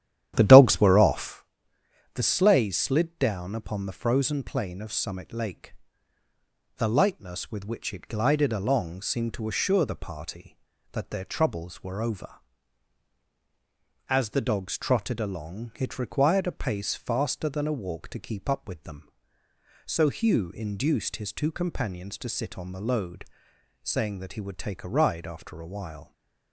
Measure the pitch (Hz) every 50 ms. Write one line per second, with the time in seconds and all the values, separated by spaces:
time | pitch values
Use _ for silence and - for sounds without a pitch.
0 | _ _ _ _ _ _ - - 110 95 135 135 135 110 - - 107 95 92 104
1 | 104 78 - - - - - - _ _ _ _ _ _ _ _ _ _ _ _
2 | _ _ _ - 120 - - - 180 208 190 139 113 101 92 - - - 135 151
3 | 175 165 _ _ 135 113 101 90 90 95 104 113 - - 107 101 98 98 95 -
4 | - 117 123 139 131 - 147 143 127 - - 131 104 90 90 92 107 110 - -
5 | - 104 95 92 85 _ - 117 117 104 87 _ - - - - - _ _ _
6 | _ _ _ _ _ _ _ _ _ _ _ _ _ _ _ - 117 107 110 135
7 | 180 208 - _ 104 90 90 - - - - 104 95 101 113 - - - - 87
8 | - _ - 107 110 131 151 143 147 123 110 98 95 117 139 120 90 82 85 95
9 | - - - 120 117 117 - - 110 110 110 - - - 190 196 147 104 90 -
10 | - - 82 76 82 - - 87 - - _ _ _ _ _ _ _ _ - 117
11 | - _ - 95 95 - - - 156 123 107 85 82 90 - - - 92 92 104
12 | 113 117 107 92 - - - - _ _ _ _ _ _ _ _ _ _ _ _
13 | _ _ _ _ _ _ _ _ _ _ _ _ _ _ _ _ _ _ _ _
14 | _ - 131 135 123 107 - 139 110 127 110 98 92 - - - - - 131 117
15 | - - 120 107 110 101 95 82 76 80 90 104 120 117 - - 131 123 - -
16 | 123 - - - 135 156 185 196 180 185 - _ - 135 110 101 101 - - -
17 | _ - 113 123 147 135 - _ - 151 139 151 147 151 156 127 101 92 82 80
18 | - - - 110 - - 113 98 - - 139 - _ - 90 - _ - 73 73
19 | - _ _ _ _ _ _ _ _ _ _ _ _ _ _ _ _ - - -
20 | 160 147 - - - 226 190 120 92 85 - - 113 104 101 95 131 151 156 110
21 | - - - - 107 - - - 143 160 - - 175 175 - - 127 101 92 90
22 | 90 101 - - - 120 - - 117 - - 95 90 92 92 95 104 117 127 113
23 | 95 87 87 - - - _ _ _ _ _ _ _ _ _ _ _ - - 135
24 | 113 104 101 92 95 92 - 113 98 98 95 - - 110 95 - - 90 104 143
25 | 156 123 85 82 80 85 82 - - - - 82 82 85 98 104 95 82 78 73
26 | 73 - _ _ _ _ _ _ _ _